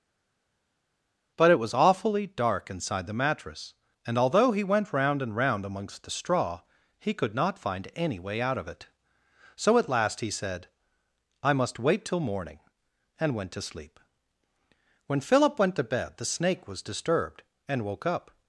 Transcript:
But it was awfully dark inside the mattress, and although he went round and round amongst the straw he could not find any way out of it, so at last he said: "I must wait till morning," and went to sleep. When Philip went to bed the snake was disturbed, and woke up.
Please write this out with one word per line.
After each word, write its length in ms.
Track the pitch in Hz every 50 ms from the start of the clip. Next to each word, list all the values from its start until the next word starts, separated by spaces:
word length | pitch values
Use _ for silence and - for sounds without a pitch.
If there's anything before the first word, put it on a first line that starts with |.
| _ _ _ _ _ _ _ _ _ _ _ _ _ _ _ _ _ _ _ _ _ _ _ _ _ _ _
But 140 | - 160 170
it 80 | 175 123
was 160 | 113 107 120
awfully 520 | 123 151 185 190 - - 226 208 208 208
dark 440 | 185 _ - 120 117 101 87 - -
inside 360 | 98 92 - - 107 95 87
the 60 | -
mattress, 640 | 104 117 135 147 151 - - 80 76 - - - _ _ _ _ _ _ _
and 100 | - 117
although 360 | 123 127 131 143 196 247 269
he 100 | 208 202
went 300 | 208 185 196 214 202 -
round 280 | - 135 135 143 143 139
and 140 | 131 117 101
round 300 | 110 127 139 113 98 98
amongst 400 | 98 98 98 98 95 - - -
the 60 | -
straw 500 | - - - - 180 175 120 85 85 87 _ _ _ _ _ _ _ _
he 140 | - 208
could 220 | 208 - 143 110 101
not 240 | 123 156 190 202 -
find 320 | - 104 92 95 95 - _
any 240 | - 170 160 113 87
way 220 | 87 101 104 113
out 160 | 123 131 131
of 100 | 107 82
it, 200 | 82 - _ - _ _ _ _ _ _ _ _ _ _ _ - - _
so 200 | - - 208 226 240
at 100 | 214 147
last 320 | 131 117 110 104 - -
he 100 | 120 104
said: 380 | - - - 98 92 87 - _ _ _ _ _ _ _ _ _ _ _ _ _ _ _
"I 100 | - 139
must 280 | 143 135 127 - - -
wait 240 | 113 143 185 214 -
till 160 | - 185 180
morning," 400 | 160 110 98 98 87 76 73 - _ _ _ _ _ _ _ _ _ _ _ -
and 160 | 165 156 127
went 160 | 107 95 92
to 120 | - 101
sleep. 360 | - - - 85 76 73 _ - _ _ _ _ _ _ _ _ _ _ _ _ _ _ _ _ _ _ _ _ _ -
When 100 | 139 139
Philip 400 | - - 254 277 302 285 285 -
went 160 | 202 190 190
to 80 | -
bed 360 | 127 - 127 113 85 71 - -
the 60 | 117
snake 440 | - - - 165 185 180 - - -
was 140 | 98 92
disturbed, 600 | - - 101 - - - 165 143 90 78 - - _ _ _ _ _
and 180 | - 139 123 107
woke 220 | 101 101 - -
up. 240 | 170 175 123 - - _ _ _